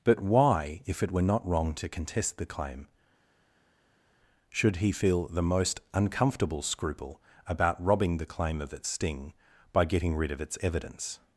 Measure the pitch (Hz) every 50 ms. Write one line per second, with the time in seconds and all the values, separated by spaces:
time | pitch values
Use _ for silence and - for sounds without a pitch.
0 | _ 117 117 - 98 98 107 127 143 143 107 78 76 73 78 82 - - 85 -
1 | - 87 92 90 90 95 104 113 - 90 87 80 82 80 76 - - - - 82
2 | 80 78 - 113 101 - - - 87 - - - 73 69 65 67 71 _ _ _
3 | _ _ _ _ _ _ _ _ _ _ _ _ _ _ _ _ _ _ _ _
4 | _ _ _ _ _ _ _ _ _ _ - - - 110 92 82 104 104 90 -
5 | - 95 90 87 85 - 85 87 85 87 90 92 92 - - - _ _ - 95
6 | 104 101 - - 123 139 - - - 80 80 73 - - - - - 80 69 -
7 | - 67 71 _ _ - - - _ - 90 85 90 85 - - 87 92 104 101
8 | 104 87 85 80 80 - - - 85 80 80 78 73 73 - 71 - - - -
9 | 104 82 73 67 69 73 - _ _ _ _ _ _ _ - 92 87 78 95 85
10 | 92 85 80 78 80 71 73 67 76 - - - - 92 82 82 - - - -
11 | - - - - _ _ _